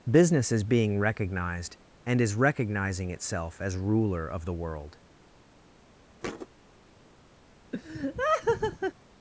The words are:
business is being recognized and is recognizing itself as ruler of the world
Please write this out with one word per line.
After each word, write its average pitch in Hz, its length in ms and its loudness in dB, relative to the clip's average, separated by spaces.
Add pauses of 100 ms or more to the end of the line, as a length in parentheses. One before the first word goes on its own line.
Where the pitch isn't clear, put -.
business 156 420 6
is 110 120 2
being 107 340 2
recognized 92 800 -2 (300)
and 123 120 2
is 110 140 2
recognizing 101 760 0
itself 85 500 -6
as 92 160 -4
ruler 98 500 0
of 80 180 -8
the 90 80 -4
world 80 440 -8 (4000)